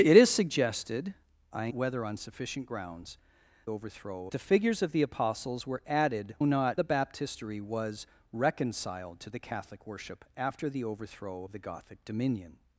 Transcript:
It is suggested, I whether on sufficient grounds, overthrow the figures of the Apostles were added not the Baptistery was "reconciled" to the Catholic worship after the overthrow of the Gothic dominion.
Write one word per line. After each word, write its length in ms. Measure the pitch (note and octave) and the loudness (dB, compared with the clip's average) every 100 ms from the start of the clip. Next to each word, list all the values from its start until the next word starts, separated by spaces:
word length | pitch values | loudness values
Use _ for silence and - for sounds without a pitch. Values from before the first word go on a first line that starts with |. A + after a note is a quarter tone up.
It 140 | D#3 F#3 | 10 10
is 140 | B3 | 10
suggested, 800 | - F3 D3 A#2+ - - A2+ F#3 - _ _ _ | 6 2 2 0 0 -4 -4 -6 -10 _ _ _
I 200 | G#2+ A2+ | -4 -4
whether 320 | B2 B2+ B2+ | -2 -2 -2
on 100 | G#2+ | -4
sufficient 520 | G#2 - - B2 C#3 B2+ | -6 -10 -10 -8 -8 -6
grounds, 500 | A2+ F2+ E2+ F2 - _ _ _ _ - | -8 -8 -10 -14 -18 _ _ _ _ -10
overthrow 600 | G#2+ G#2+ - G#2 F#2 F#2 | -8 -8 -12 -10 -8 -6
the 80 | C3 | -8
figures 420 | - G3 A3+ A3 | 2 4 4 2
of 120 | F3+ | 2
the 100 | D#3 | 2
Apostles 640 | C#3+ - A#2 G#2+ C3+ B2 C3+ | 2 2 0 0 -4 -6 -4
were 160 | C3 - | -6 0
added 480 | D3 D3+ A2 G2+ - | 2 2 0 -6 2
not 380 | D3 C#3 B2+ A#2+ | 4 6 4 2
the 80 | |
Baptistery 760 | D#3+ C#3 C3+ - C#3+ - A2 G#2 | 2 2 2 -2 -6 -4 -6 -6
was 460 | G2+ A2+ A2 G#2+ - _ _ | -4 -2 -2 -6 -12 _ _
"reconciled" 880 | A2+ C#3 - B2+ G#2+ - F#2 F2+ F2 | 2 2 2 -2 -2 -6 -6 -8 -12
to 100 | - | -12
the 100 | A#2 | -12
Catholic 480 | - A2 - G#2 - | -6 -8 -8 -16 -12
worship 360 | G2 - F#2 - - | -12 -12 -14 -16 -4
after 340 | C3 - D3+ | -4 -2 -4
the 140 | C3+ | -2
overthrow 600 | A2+ G#2+ G#2+ - G2+ F#2 | -4 -6 -10 -10 -10 -8
of 100 | F#2+ | -10
the 80 | G#2 | -10
Gothic 440 | F#2+ E2+ - - | -10 -12 -14 -16
dominion. 560 | - G#2+ C3 A2+ E2+ - _ | -6 0 0 0 -4 -20 _